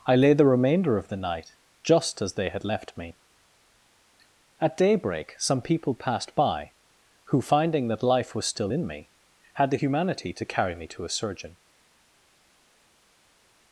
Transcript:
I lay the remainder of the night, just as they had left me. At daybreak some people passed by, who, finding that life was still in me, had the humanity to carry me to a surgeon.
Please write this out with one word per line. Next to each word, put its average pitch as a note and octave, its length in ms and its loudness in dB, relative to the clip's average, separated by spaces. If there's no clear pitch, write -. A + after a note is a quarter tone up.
I B2+ 80 6
lay C3+ 180 8
the D3 140 6
remainder C3 500 4
of F#2 120 -4
the G#2 80 -6
night, F2 380 -6
just - 380 2
as G2 120 -4
they F#2 160 -4
had - 140 -8
left G2+ 340 -6
me. E2+ 200 -14
At D#3 180 0
daybreak F3 600 0
some C3+ 240 -2
people D#3 320 -2
passed - 420 -6
by, E2+ 360 0
who, C3+ 160 0
finding D3+ 460 0
that A2 160 -2
life B2 320 0
was G#2+ 100 -4
still G#2 280 -4
in C#3+ 160 -4
me, D2+ 240 -12
had C#3 160 0
the C3+ 60 0
humanity C#3+ 600 -2
to A2 100 -8
carry F#2 300 -2
me E2 140 -12
to - 160 -12
a E2 40 -8
surgeon. F2 480 -8